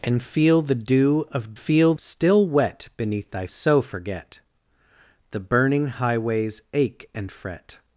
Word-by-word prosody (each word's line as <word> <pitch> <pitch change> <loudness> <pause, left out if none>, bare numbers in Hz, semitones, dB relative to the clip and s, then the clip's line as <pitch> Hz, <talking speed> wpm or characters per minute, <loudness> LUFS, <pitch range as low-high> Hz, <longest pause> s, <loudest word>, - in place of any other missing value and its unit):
And 120 0 0
feel 160 +5 +3
the 140 -3 -1
dew 135 +6 +2
of 110 -5 -7
feel 160 +7 +3
still 195 +6 +2
wet 145 -2 -1
Beneath 105 -3 -5
thy 95 -1 -7
so 150 -3 +3
forget 95 -5 -11 0.9
The 105 - -6
burning 130 +8 +1
highway's 115 -3 -2
ache 140 -4 -2
and 100 -4 -9
fret. - - -14
125 Hz, 135 wpm, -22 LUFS, 110-145 Hz, 0.9 s, feel